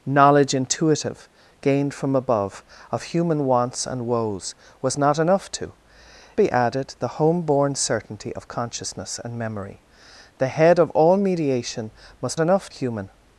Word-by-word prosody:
Knowledge 140 0 +6
intuitive, 145 +4 -1 0.3
gained 140 0 +1
from 135 -2 -2
above, 115 -7 -1 0.3
of - - -5
human 165 -4 -1
wants 125 -1 +1
and 125 -2 -7
woes 110 -6 -3 0.3
was 130 +1 -1
not 145 +2 +3
enough 185 +4 +2
to - - -8 0.6
be - - +4
added 125 +2 0
the 125 - -3
home 160 +7 +1
born 140 -3 +1
certainty 110 -4 -3
of 95 - -13
consciousness 120 -2 -7
and 120 0 -9
memory; 105 -3 -9 0.6
the 130 - 0
Head 160 +6 +5
of 170 -3 +4
all 170 +4 +5
mediation 135 - -1 0.3
must 125 +5 -5
enough 185 +4 +2
human. 110 -7 -7
135 Hz, 145 wpm, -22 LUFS, 120-155 Hz, 0.6 s, Knowledge